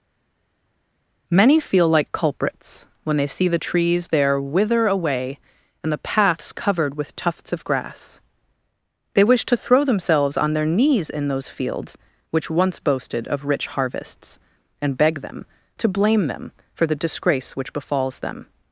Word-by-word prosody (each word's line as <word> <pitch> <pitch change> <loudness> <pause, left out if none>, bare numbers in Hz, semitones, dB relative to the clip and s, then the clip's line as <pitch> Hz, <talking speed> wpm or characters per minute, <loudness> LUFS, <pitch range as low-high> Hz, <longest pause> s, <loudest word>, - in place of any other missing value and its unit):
Many 235 - +7
feel 180 - +3
like 155 -2 +2
culprits 155 -4 -3 0.2
when 155 -1 0
they 140 0 +1
see 180 +6 0
the 170 - +2
trees 175 +1 0
there 140 -3 +2
wither 210 +11 +2
away, 140 -8 -1 0.4
and 155 - -1
the 150 - -1
paths 190 -7 +1
covered 160 -8 -1
with 150 -1 -6
tufts 175 -1 -4
of - - -5
grass. - - -4 0.9
They 200 0 +6
wish 250 0 +5
to 245 - +2
throw 255 +5 +4
themselves 165 - +1
on 150 0 +1
their 155 0 0
knees 210 - +2
in 145 -1 -3
those 135 -1 -3
fields, - - -6 0.3
which 160 0 -1
once 180 +3 +1
boasted 130 -5 -2
of 145 0 -3
rich 145 0 -1
harvests, 130 -2 -5 0.4
and 145 -2 -1
beg 155 +1 +3
them - - -11 0.3
to 225 - +2
blame 205 0 +2
them 130 - -7 0.2
for 165 - +1
the 155 - 0
disgrace 150 -2 -1
which 135 -1 -6
befalls 135 -3 -3
them. - - -8
160 Hz, 155 wpm, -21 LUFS, 145-190 Hz, 0.9 s, Many